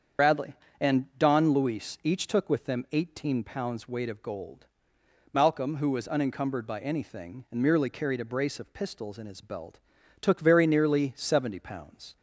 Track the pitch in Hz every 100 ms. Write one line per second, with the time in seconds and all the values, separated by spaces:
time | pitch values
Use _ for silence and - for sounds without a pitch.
0 | _ - 143 151 - - _ _ 139 131
1 | 135 - 151 151 160 139 135 107 - -
2 | 151 190 - 208 - 135 - 123 - 151
3 | 170 - 156 127 110 139 123 117 - 123
4 | 120 104 - 101 87 - _ _ _ _
5 | _ _ _ 143 151 156 131 151 147 127
6 | 110 147 139 - 139 131 113 107 123 147
7 | - 107 87 123 - 117 135 165 131 -
8 | 147 127 113 123 143 - 110 - 196 -
9 | 104 101 107 95 - 95 82 _ _ _
10 | _ _ - 190 160 170 165 151 151 147
11 | 139 - - 147 127 95 - 92 73 -
12 | - _